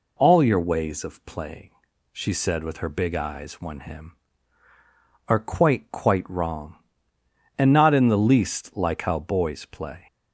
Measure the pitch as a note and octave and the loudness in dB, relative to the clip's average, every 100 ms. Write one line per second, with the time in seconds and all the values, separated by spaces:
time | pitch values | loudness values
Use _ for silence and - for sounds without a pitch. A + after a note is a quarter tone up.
0 | _ _ C#3+ F3 B2+ F#2+ F2 E2 D#2+ D2+ | _ _ 4 6 6 2 2 -2 -2 -8
1 | D#2+ - - - D2+ D#2 - _ _ _ | -12 -14 -14 -12 -12 -12 -20 _ _ _
2 | _ - - F2+ - E2 D#2+ D#2 E2 D2 | _ -8 -6 -4 -2 -4 -6 -8 -8 -4
3 | F2+ E2 D2+ C#2+ D2 - E2 C#2+ D#2 D#2 | -4 -4 -6 -10 -14 -12 -12 -12 -14 -16
4 | D#2+ _ _ _ _ _ _ _ _ _ | -16 _ _ _ _ _ _ _ _ _
5 | _ _ - A2+ - - D#3+ A#2+ _ - | _ _ 0 0 0 2 2 2 _ -2
6 | A2+ F#2+ - F2+ E2 D#2+ D2+ - _ _ | 0 0 -2 -4 -4 -6 -12 -20 _ _
7 | _ _ _ _ _ - C3+ D3 D#3 C#3+ | _ _ _ _ _ 0 4 6 6 4
8 | B2 G#2 G#2+ C3 F#2+ - - G2+ E2+ E2 | 4 4 4 4 2 -6 -12 -4 -2 -2
9 | - D#2+ D#2 F#2+ E2 C#2+ - - D2+ D#2+ | -4 -4 -2 -2 -2 -6 -16 -12 -12 -12
10 | _ _ _ | _ _ _